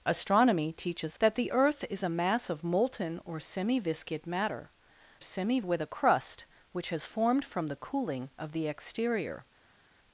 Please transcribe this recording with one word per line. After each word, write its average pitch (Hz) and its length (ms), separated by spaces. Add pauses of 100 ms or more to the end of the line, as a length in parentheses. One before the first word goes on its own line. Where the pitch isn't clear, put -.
Astronomy 196 680
teaches - 460
that 220 160
the 240 180
earth 285 360
is 196 140
a 180 80
mass 180 400
of 156 140
molten 175 600
or 160 160
semi 214 400
viscid 160 460
matter, 175 460 (480)
semi 226 440
with 175 160
a 151 60
crust - 580 (260)
which - 200
has 160 140
formed 233 380
from 165 240
the 143 100
cooling 147 640
of 151 140
the 160 160
exterior. 190 760 (680)